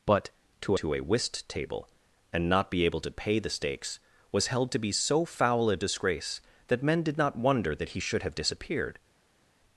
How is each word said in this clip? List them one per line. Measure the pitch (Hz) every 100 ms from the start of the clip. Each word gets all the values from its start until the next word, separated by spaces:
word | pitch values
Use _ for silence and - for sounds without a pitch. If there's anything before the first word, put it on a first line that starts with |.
| -
But | 101 - _ _ _
to | - 92
to | 82
a | 69
whist | 69 117 - - -
table | 80 82 - - _ _ _ _
and | 85 85
not | 95 98
be | 90 85
able | 80
to | -
pay | - - 107
the | -
stakes | - 76 67 - - _ _ _
was | 101 -
held | 123 127
to | 127
be | 107
so | - - 147 170
foul | - 123 120 113
a | 92
disgrace | 95 - 98 78 - - _ _ -
that | 123
men | 143 165
did | 160 151
not | 143 -
wonder | 127 135 85 76
that | 82
he | 95
should | - 104
have | 85 -
disappeared. | 76 - - 143 73 - _ _ _ _ _ _ _